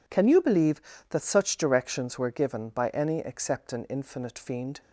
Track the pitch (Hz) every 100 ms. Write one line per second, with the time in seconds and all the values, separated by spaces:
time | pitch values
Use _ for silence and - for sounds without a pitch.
0 | _ - 208 349 320 185 156 151 - -
1 | _ 156 - 202 196 - 151 127 - -
2 | 123 - 127 117 139 113 110 117 123 -
3 | 151 160 - - - 131 - 120 - 135
4 | 135 131 123 - - 123 127 143 _